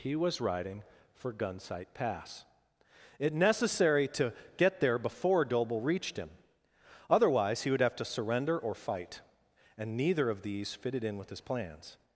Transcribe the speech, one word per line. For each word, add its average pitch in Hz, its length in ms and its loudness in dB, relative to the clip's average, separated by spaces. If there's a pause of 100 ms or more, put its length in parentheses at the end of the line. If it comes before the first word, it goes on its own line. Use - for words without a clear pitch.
He 135 140 -4
was 165 260 0
riding 95 420 -2 (300)
for - 180 -8
Gunsight 95 600 -6
Pass. 101 520 -6 (720)
It 151 140 0
necessary 165 760 4
to 123 240 0 (240)
get 185 220 4
there 123 180 4
before 156 480 2
Doble 117 340 0
reached 160 380 -2
him. 80 140 -8 (760)
Otherwise 135 540 4
he - 80 -2
would 131 120 2
have 123 160 4
to 113 80 -4
surrender 127 520 -2
or 110 160 -2
fight, - 480 -8 (560)
and 110 180 -6
neither 143 360 2
of 98 100 -4
these 101 320 -6
fitted 123 300 -4
in 104 160 -4
with 95 100 -12
his 98 120 -12
plans. 87 560 -8 (180)